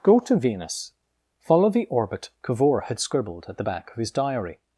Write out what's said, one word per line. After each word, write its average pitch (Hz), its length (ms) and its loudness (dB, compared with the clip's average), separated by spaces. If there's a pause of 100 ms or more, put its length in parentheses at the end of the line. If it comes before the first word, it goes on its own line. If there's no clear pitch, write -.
Go 220 160 8
to 240 160 2
Venus. 113 600 -2 (480)
Follow 180 280 4
the 214 200 0
orbit 113 400 -4 (140)
Cavour 127 380 2
had - 180 -8
scribbled 101 500 -6
at 95 80 -16
the 104 60 -8
back 98 320 -6
of - 60 -12
his 113 120 -4
diary. 127 480 -4 (200)